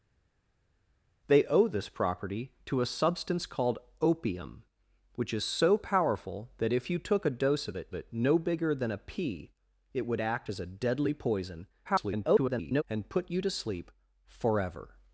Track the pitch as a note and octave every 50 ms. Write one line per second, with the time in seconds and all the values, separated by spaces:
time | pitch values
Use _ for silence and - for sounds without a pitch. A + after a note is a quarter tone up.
0 | _ _ _ _ _ _ _ _ _ _ _ _ _ _ _ _ _ _ _ _
1 | _ _ _ _ _ - C#3+ C#3 - - C#3+ F#3 A3+ A3 G#2+ G2+ - - _ -
2 | G#2+ F2+ F2+ - - F2+ G2 A2 C3 C#3 _ _ _ - C#3+ B2+ B2 - - -
3 | E3 E3 F3 - - - F3 F3+ - - - - B2+ B2 A2+ - - _ _ _
4 | D#3+ E3 E3 - - A2 F2+ E2+ D#2+ A#1 A#1 - - _ _ _ _ _ _ _
5 | _ _ _ - A#2+ - A#2 G#2+ - - - - E3+ E3+ G3+ G#3+ - - G#3 F#3+
6 | E3+ C#3 G#2+ - - F#2+ F#2 G2 A2+ - - - A#2 A2 A#2+ B2+ - - F3 E3+
7 | - - G#3 G3+ - D#3 B2+ A#2+ C3+ C3+ D3 C#3+ - - E2+ F2+ D#2+ - F#2 E2
8 | - - - A2+ A#2 C3+ D#3 E3+ E3 E3+ E3+ D#3+ E3 D#3 D3 B2+ B2 A2+ G#2 G2
9 | - - - - F#3 C3+ F#2 D2 - - _ _ _ _ _ _ _ _ - C3
10 | A2+ A#2 A#2 G#2 A2 A2 A#2 B2+ - - G2+ F#2 F2 F2+ F#2 G2+ - A#2+ B2+ C#3
11 | D3 C#3+ D3+ - - B2+ A2 G2 F#2 F#2+ F2 E2 F2+ _ _ _ _ - G3 F#3+
12 | - G#2 F#2+ G#2+ G2+ - F#3+ A3+ C3+ B2+ C3 D3 E2+ - B2 C#3+ D#3+ - A2 G#2+
13 | G2+ - - F3+ F3+ - E3+ F#3 F#3 G3 - - - A2+ G2 F2 E2+ - _ _
14 | _ _ _ _ _ _ - - - A#2 G#2+ G#2 F#2+ F#2 E2+ - - - - -
15 | _ _